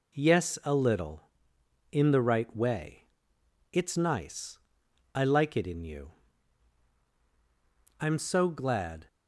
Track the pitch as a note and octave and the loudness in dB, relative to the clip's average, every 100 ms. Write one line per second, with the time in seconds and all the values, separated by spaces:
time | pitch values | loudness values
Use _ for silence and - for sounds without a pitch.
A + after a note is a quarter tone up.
0 | _ C#3 D3 F3 E3+ - C#3+ C#3+ B2+ G#2 | _ 0 4 4 2 -6 -2 2 2 2
1 | D#2+ D#2 _ _ _ _ _ _ _ D3+ | -4 -12 _ _ _ _ _ _ _ 2
2 | D3 C#3 A#2+ A2+ A2+ G#2 A#2+ G#2 D2+ - | 4 4 4 2 0 -2 -2 -2 -8 -18
3 | _ _ _ _ _ _ _ F3+ F3+ - | _ _ _ _ _ _ _ -4 -2 -2
4 | E3+ C#3 C#3+ - - - _ _ _ _ | -2 -2 -6 -14 -16 -18 _ _ _ _
5 | _ - C3+ D3 D3+ A#2 F#2 E2 E2 D2 | _ -2 2 2 2 -2 -4 -8 -10 -12
6 | D2 _ _ _ _ _ _ _ _ _ | -16 _ _ _ _ _ _ _ _ _
7 | _ _ _ _ _ _ _ _ _ _ | _ _ _ _ _ _ _ _ _ _
8 | D#3 D#3 - F#3 F3+ D3 C3 A2+ E2+ D#2+ | -2 -2 0 0 0 -2 -2 -2 -4 -10
9 | - _ | -18 _